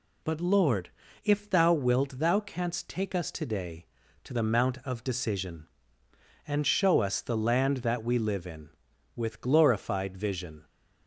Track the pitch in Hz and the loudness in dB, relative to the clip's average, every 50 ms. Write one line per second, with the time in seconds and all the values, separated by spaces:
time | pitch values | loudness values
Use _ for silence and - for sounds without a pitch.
0 | _ _ _ _ _ 156 160 151 170 180 196 202 180 143 113 95 90 - _ _ | _ _ _ _ _ -4 -4 -2 0 2 4 4 4 4 2 0 -2 -6 _ _
1 | - - - - _ 208 202 - - - - 170 165 170 170 151 127 123 123 127 | -20 -20 -20 -6 _ 0 0 0 0 0 2 4 4 4 4 4 4 2 2 2
2 | 139 131 127 127 151 165 185 214 208 - - 180 180 175 - - - - - - | 2 -2 -2 -2 0 2 2 0 -2 -4 -6 -4 -4 -4 -4 -6 -10 -8 -6 -6
3 | 196 190 - 180 160 - - - 151 120 110 98 90 85 82 85 - _ _ _ | -4 -2 -2 -4 -4 -4 -6 -6 -4 -2 -2 -2 -2 -4 -8 -10 -14 _ _ _
4 | _ _ _ _ _ - 123 120 110 110 113 117 127 131 123 127 - 135 127 117 | _ _ _ _ _ -6 -2 -2 0 2 2 2 2 0 -2 -4 -6 -6 -6 -4
5 | - 131 123 - - 113 101 95 98 90 85 78 76 _ _ _ _ _ _ _ | -4 -4 -4 -2 -2 -2 -2 -2 -4 -6 -8 -10 -14 _ _ _ _ _ _ _
6 | _ _ _ _ _ _ _ _ _ - 147 147 147 - - - - 190 170 135 | _ _ _ _ _ _ _ _ _ -4 -2 -2 0 0 0 2 2 4 4 4
7 | 104 98 - - - - 117 110 107 113 120 127 135 139 143 131 117 120 120 123 | 2 0 -2 -6 -4 -2 -2 0 2 2 2 2 2 0 -2 0 -2 -2 -2 -2
8 | 110 117 123 120 110 107 101 95 82 90 80 78 78 - _ _ _ _ _ _ | -2 0 0 0 0 0 -2 -2 -4 -8 -10 -10 -14 -16 _ _ _ _ _ _
9 | _ _ _ 120 113 113 - - - 127 139 160 160 139 113 95 - - 104 95 | _ _ _ -4 -4 -4 -6 -4 0 2 4 6 6 6 4 2 0 -4 -2 -2
10 | 98 98 92 92 101 104 95 85 92 80 78 78 - _ _ _ _ _ _ _ | -2 -4 -4 -2 -2 -2 -2 -4 -6 -10 -12 -16 -18 _ _ _ _ _ _ _
11 | _ | _